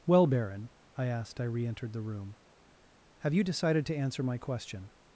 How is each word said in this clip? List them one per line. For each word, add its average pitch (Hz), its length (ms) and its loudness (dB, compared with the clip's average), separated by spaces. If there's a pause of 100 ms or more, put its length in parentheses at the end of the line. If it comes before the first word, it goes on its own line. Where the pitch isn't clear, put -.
"Well, 175 220 8
baron?" 113 420 0 (280)
I 131 80 0
asked 117 340 -4
I 123 60 -2
re 120 200 -2
entered 113 280 -6
the 113 80 -6
room. 104 360 -8 (800)
"Have 147 140 0
you 196 100 2
decided 160 440 2
to 160 80 -2
answer 135 280 -2
my 127 140 0
question?" 110 540 -8 (240)